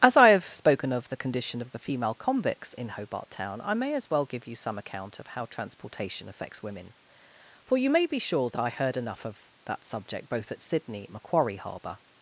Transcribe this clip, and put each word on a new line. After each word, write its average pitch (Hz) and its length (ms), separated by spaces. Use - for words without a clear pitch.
As 247 140
I 247 120
have 196 220
spoken 139 400
of 123 180
the 131 80
condition 123 440
of 123 100
the - 80
female 120 360
convicts - 580
in 120 160
Hobart 104 400
Town, 101 340
I 208 120
may 262 180
as 285 160
well 147 160
give 127 220
you 117 80
some 107 240
account 101 400
of - 80
how 120 180
transportation - 800
affects - 360
women; 98 300
for 262 100
you 262 140
may 339 160
be 294 100
sure 139 320
that - 100
I 120 120
heard 131 260
enough 117 280
of 107 180
that - 200
subject - 420
both 117 240
at - 80
Sydney 107 480
at - 80
Macquarie 107 460
Harbour. 92 400